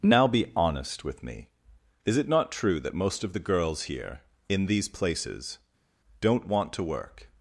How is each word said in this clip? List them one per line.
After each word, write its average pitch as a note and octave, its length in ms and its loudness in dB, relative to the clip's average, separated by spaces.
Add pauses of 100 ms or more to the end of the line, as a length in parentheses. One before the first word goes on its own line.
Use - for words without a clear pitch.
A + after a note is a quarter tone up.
Now A#2+ 240 8
be A#2 280 2
honest D#2 480 0
with C#2+ 180 -8
me. A1+ 280 -12 (560)
Is A2 120 2
it D3 100 0
not D#3 240 2
true F2+ 280 0
that B1+ 160 -6
most F#2+ 280 -2
of F#2 120 -8
the G#2 60 -4
girls E2 440 0
here, A#1+ 380 -10 (260)
in G2 180 0
these G2+ 220 0
places, - 720 -4 (600)
don't A2+ 280 2
want G2+ 260 0
to - 100 -4
work - 460 -8 (120)